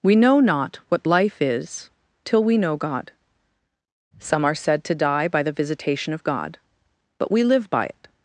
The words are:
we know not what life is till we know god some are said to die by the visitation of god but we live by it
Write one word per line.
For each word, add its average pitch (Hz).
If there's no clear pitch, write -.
we 196
know 254
not 165
what -
life 180
is 135
till 220
we 226
know 170
god 147
some 156
are 147
said 151
to 170
die 147
by 156
the 147
visitation 147
of 160
god 123
but -
we 233
live 247
by 113
it -